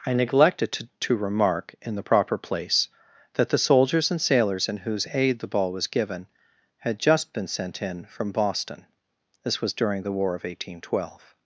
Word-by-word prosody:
I 130 - -1
neglected 135 +7 +4
to 115 - -5
to 125 - +2
remark, 105 -1 0
in 115 - -6
the 100 - -6
proper - - +3
place, - - +1 0.5
that - - +2
the - - +3
soldiers 140 +4 +5
and 175 - -2
sailors 110 -11 +3
in 105 - -4
whose 105 +1 -3
aid 130 -3 +2
the - - -8
ball 95 -3 0
was 95 -1 -2
given 95 -4 -3 0.5
had 115 -3 -4
just 160 +2 +3
been 105 -5 -5
sent 90 0 -5
in 90 -2 -6
from 105 -3 -6
Boston, 100 -3 -2 0.6
this - - -1
was - - -1
during 100 -4 -1
the 100 +1 -5
war 95 -2 -1
of 90 - -7
eighteen 90 0 -9
twelve. - - -6
105 Hz, 190 wpm, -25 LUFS, 95-125 Hz, 0.6 s, soldiers